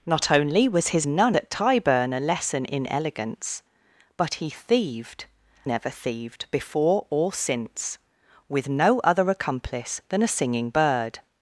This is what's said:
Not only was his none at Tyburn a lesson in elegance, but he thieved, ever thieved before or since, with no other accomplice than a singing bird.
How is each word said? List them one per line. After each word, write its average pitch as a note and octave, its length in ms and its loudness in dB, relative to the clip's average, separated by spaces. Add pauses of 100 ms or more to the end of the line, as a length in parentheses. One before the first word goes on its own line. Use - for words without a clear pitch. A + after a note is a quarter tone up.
Not E3 260 0
only D3+ 360 4
was F3+ 220 0
his D#3 160 2
none F3 320 2
at - 160 -2
Tyburn C#3 600 2
a C3 60 -2
lesson D3 460 -2
in C3+ 220 -4
elegance, - 760 -6 (540)
but E3 180 -2
he D#3+ 140 -6
thieved, C#3+ 760 -2 (440)
ever A#2+ 220 -2
thieved A#2 600 -8
before D#3 600 0
or D#3+ 220 0
since, - 680 -6 (500)
with C#3 200 -2
no E3+ 320 4
other F3+ 280 4
accomplice B2+ 800 -4
than G3 140 0
a A#3 40 2
singing A#2+ 440 -2
bird. C3 480 0 (240)